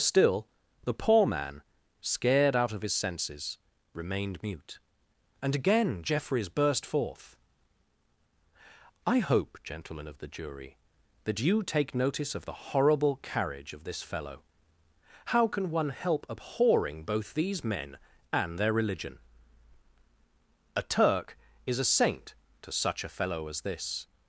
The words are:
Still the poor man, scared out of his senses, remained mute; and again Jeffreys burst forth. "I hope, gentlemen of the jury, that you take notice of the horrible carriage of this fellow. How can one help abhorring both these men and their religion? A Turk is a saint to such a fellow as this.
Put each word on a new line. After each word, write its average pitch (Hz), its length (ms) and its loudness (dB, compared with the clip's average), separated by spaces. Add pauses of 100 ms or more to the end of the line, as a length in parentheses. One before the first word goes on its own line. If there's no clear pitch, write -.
Still 110 460 4 (360)
the 120 120 -2
poor 220 320 6
man, 71 340 -4 (400)
scared 135 540 2
out 123 180 2
of 101 80 -6
his 104 120 -2
senses, 82 640 -6 (340)
remained 95 480 -4
mute; 98 380 -8 (640)
and 139 120 0
again 156 460 2
Jeffreys 123 480 -2
burst 143 380 0
forth. - 500 -4 (1700)
"I 254 140 4
hope, 131 440 2
gentlemen 78 440 -8
of 73 100 -10
the 78 100 -10
jury, 69 520 -10 (460)
that 104 140 0
you 190 220 2
take 151 320 -2
notice 135 400 -2
of 92 120 -8
the - 280 -10
horrible 139 440 4
carriage 73 560 -4
of 76 100 -14
this 90 180 -8
fellow. 71 400 -8 (840)
How 240 220 2
can 190 220 -4
one 156 200 0
help 156 380 -2
abhorring 107 760 2
both 107 320 -2
these 185 280 -2
men 71 360 -4 (340)
and 87 260 -2
their 107 140 2
religion? 98 460 -2 (1600)
A 104 40 0
Turk 117 560 2 (280)
is 123 120 -2
a 131 60 -2
saint 120 520 0 (260)
to - 100 -12
such - 320 -2
a 87 100 -8
fellow 85 340 -2
as - 120 -8
this. - 480 -6 (220)